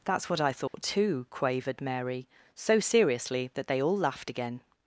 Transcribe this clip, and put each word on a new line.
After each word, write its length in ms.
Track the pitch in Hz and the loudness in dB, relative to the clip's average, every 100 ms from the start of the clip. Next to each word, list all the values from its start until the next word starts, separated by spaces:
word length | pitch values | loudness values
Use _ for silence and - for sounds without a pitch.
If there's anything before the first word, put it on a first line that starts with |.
"That's 240 | - 185 - | 0 -2 0
what 140 | 170 | 0
I 100 | 147 | 0
thought, 300 | 131 139 - | 0 -6 -6
too," 480 | - 202 214 139 123 | -4 0 0 0 -6
quavered 520 | - 135 127 135 127 | -2 0 0 -4 -4
Mary, 480 | 135 127 123 127 131 _ _ | -4 -4 -4 -6 -10 _ _
so 240 | - - 220 | -6 4 4
seriously 720 | - 233 180 120 - 127 127 | 6 4 6 2 -2 -2 -2
that 120 | - 135 | -6 -2
they 160 | 135 | 0
all 160 | 147 202 | 2 2
laughed 320 | 151 - - | 0 -2 -8
again. 300 | 127 120 123 _ _ | -6 -6 -6 _ _